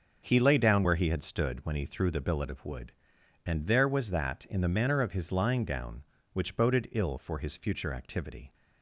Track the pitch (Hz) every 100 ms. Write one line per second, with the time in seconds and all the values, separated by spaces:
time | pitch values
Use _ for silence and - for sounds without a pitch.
0 | _ _ - 123 131 143 110 101 90 85
1 | 85 80 - - 71 64 - 73 69 -
2 | 92 76 69 78 69 67 - 69 60 _
3 | _ _ _ _ - 80 80 117 139 139
4 | 113 85 67 67 - 95 87 92 127 143
5 | 113 98 82 92 107 127 98 65 58 58
6 | - _ _ 92 90 - 117 127 110 113
7 | 85 65 - 76 73 - - - 80 64
8 | - - 71 - 67 _ _ _